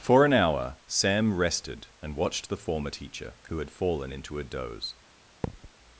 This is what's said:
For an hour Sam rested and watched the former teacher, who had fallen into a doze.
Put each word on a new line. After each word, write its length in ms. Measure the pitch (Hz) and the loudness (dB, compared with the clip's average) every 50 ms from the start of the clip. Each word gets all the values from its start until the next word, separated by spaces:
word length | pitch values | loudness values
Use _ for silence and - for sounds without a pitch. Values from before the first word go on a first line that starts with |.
For 240 | - - 123 131 143 | 6 8 8 8 8
an 80 | 147 135 | 8 6
hour 440 | 117 92 82 76 65 62 65 76 - - | 6 6 4 2 0 -2 -6 -10 -14 -14
Sam 440 | - - - - 98 98 104 110 110 | -6 -2 0 2 2 2 4 2 2
rested 540 | 98 87 90 85 82 - - - 62 - - - - _ | 2 2 2 2 0 -2 -6 -8 -12 -12 -14 -20 -18 _
and 140 | - 78 71 | -10 -8 -2
watched 340 | 71 82 - - - - - | -2 -2 -2 -2 -6 -6 -6
the 80 | 101 | -8
former 320 | - - - 82 78 73 | -6 -4 -4 -4 -2 -4
teacher, 480 | 71 - - 71 - - - - - - - - - | -6 -8 -10 -14 -14 -12 -12 -14 -14 -16 -18 -12 -8
who 100 | 85 80 | -6 -6
had 100 | 73 - | -6 -8
fallen 440 | - - 95 90 85 73 67 65 | -6 -2 0 0 0 -2 -4 -8
into 260 | 69 69 69 - 76 73 | -10 -10 -10 -8 -8 -8
a 60 | 71 | -8
doze. 500 | 62 - 65 64 58 57 50 - - - - _ _ - _ - _ - _ - - - - - - _ _ - - - | -6 -8 -8 -8 -8 -8 -10 -10 -12 -12 -16 _ _ -20 _ -20 _ -8 _ -8 -8 -8 -16 -20 -20 _ _ -20 -20 -20